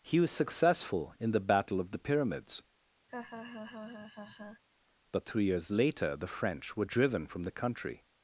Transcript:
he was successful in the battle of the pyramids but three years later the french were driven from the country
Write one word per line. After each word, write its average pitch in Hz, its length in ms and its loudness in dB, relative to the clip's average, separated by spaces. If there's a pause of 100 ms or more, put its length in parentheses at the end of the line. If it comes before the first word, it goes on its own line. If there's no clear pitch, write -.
he - 160 4
was 170 120 4
successful 147 880 2
in 113 120 0
the 107 80 4
battle 98 400 4
of 92 120 -2
the 107 80 -6
pyramids 135 640 -2 (2500)
but - 140 -2
three 104 200 0
years 90 240 0
later 104 460 0
the 76 120 -6
french - 480 -4
were 107 100 0
driven 113 440 2
from 87 160 -6
the 85 80 -4
country - 540 -6 (180)